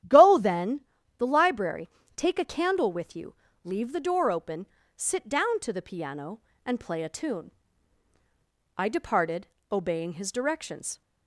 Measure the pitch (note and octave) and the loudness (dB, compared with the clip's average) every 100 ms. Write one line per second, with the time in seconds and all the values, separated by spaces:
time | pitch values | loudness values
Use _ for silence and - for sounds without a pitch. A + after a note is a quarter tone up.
0 | - C#4+ F#4+ F4+ G3 F3 F#3 C#4+ _ _ | 8 10 12 10 4 0 -2 -4 _ _
1 | _ _ B3 D4 F4 A#3+ F3+ - E3+ _ | _ _ 0 4 2 0 -4 -6 -12 _
2 | _ - E4+ F4+ - - F4 F#4+ A3+ E3+ | _ -4 -2 -2 -6 -4 -2 0 -2 -4
3 | E3 - - - _ _ F3 F#3+ A#3+ D#4 | -10 -12 -14 -18 _ _ -8 -6 -6 -6
4 | C#4+ F4+ C#4+ E3+ - D#3+ G3+ _ _ - | -2 0 0 -2 -6 -10 -12 _ _ -8
5 | - F#4+ G#3+ C#4 G#4+ A4+ - F#3 - F3 | -6 -6 -4 -2 0 -2 -4 -8 -8 -10
6 | C#3+ C#3+ D3 A3 _ _ - B3 - E3 | -8 -8 -10 -14 _ _ -6 -6 -4 -6
7 | D#3+ - D#4 F#3+ - _ _ _ _ _ | -6 -6 -6 -6 -10 _ _ _ _ _
8 | _ _ _ _ _ _ _ - G3 D#4 | _ _ _ _ _ _ _ -6 -4 -4
9 | - G3+ E3 E3 - _ _ G3+ F3+ E3 | 0 0 0 -4 -10 _ _ -4 -2 -4
10 | E3 D#3+ G3 B3 C4+ D#4 - D3 - - | -4 -8 -8 -4 -4 -6 -8 -12 -12 -14
11 | _ _ | _ _